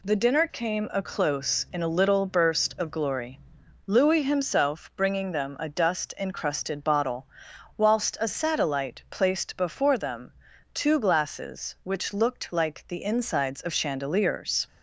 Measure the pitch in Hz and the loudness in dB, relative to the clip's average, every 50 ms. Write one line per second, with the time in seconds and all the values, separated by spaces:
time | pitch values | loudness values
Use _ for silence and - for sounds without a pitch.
0 | - 190 214 202 233 240 262 302 330 320 - - 233 226 214 214 208 - - 196 | 2 2 2 4 4 4 4 4 2 0 -2 -6 -4 -2 -2 -2 -4 -2 -2 -4
1 | 190 - - - 185 156 143 139 135 - - - - - - 175 170 165 160 175 | -4 -4 -2 0 2 2 2 0 -2 -2 -2 -2 -4 -4 -4 -2 -2 0 2 4
2 | 190 196 202 196 196 190 - 180 165 165 156 - - - - - 170 151 - 160 | 4 4 4 2 2 2 2 4 4 4 2 0 -2 -2 -2 -4 -6 -4 -2 -2
3 | 151 139 135 127 120 123 131 - - - - - - - - - _ - 196 233 | -2 0 0 -2 -4 -8 -12 -18 -20 -20 -20 -20 -20 -20 -20 -16 _ 2 4 4
4 | 285 302 330 320 277 269 294 285 269 - - 170 147 143 151 160 - - _ - | 6 6 4 4 2 2 0 0 0 0 2 2 2 2 0 -6 -12 -18 _ -2
5 | 190 196 196 196 190 190 170 151 135 139 143 - 160 156 - - 170 165 180 - | 0 0 0 -2 -2 -2 -2 -2 -4 -4 -6 -8 -8 -6 0 2 2 2 2 -2
6 | - - - - 196 190 185 - - 147 147 - - - 147 147 - 156 151 147 | -8 -10 -6 -6 -6 -6 -4 -4 -4 -4 -4 -4 -6 -6 -6 -2 0 2 2 2
7 | 147 135 120 127 - _ - - - - - - - - - - 214 214 220 214 | 2 0 -4 -6 -8 _ -20 -20 -20 -20 -20 -20 -20 -18 -2 2 4 4 4 4
8 | - - - - 226 214 - - - 320 320 269 196 156 143 139 139 127 - - | 0 -4 -2 -2 -4 -4 -2 -2 0 0 2 2 2 0 0 -2 -2 -4 -8 -14
9 | - - - - 196 185 185 185 - - - - 185 165 - - 269 294 277 214 | -18 -18 -2 0 2 2 2 -2 -6 -10 -4 -4 -4 -4 -2 0 2 2 2 2
10 | 165 135 123 117 127 - _ - - - - - _ _ _ - - 294 311 294 | 0 -4 -6 -6 -10 -16 _ -20 -20 -20 -20 -20 _ _ _ -2 2 2 2 4
11 | 226 196 170 156 151 143 - - 135 - - - - - - _ _ 180 196 190 | 4 4 4 4 2 -2 -6 -10 -10 -12 -10 -10 -12 -12 -12 _ _ -4 -4 -4
12 | - - - 202 220 247 247 _ - - 170 170 165 160 151 - - - 175 175 | -4 -4 0 2 0 0 0 _ -12 -4 0 0 0 0 -2 -10 -10 -10 -8 -6
13 | - 208 220 247 240 - - 147 135 135 139 - - 170 - - - 147 139 135 | -2 0 0 0 0 0 0 0 0 0 -4 -4 -6 -4 -4 -2 -2 -2 -2 -2
14 | 139 143 160 208 208 165 - - - - - - - _ _ _ | -2 0 0 2 2 2 0 -2 -6 -4 -4 -4 -4 _ _ _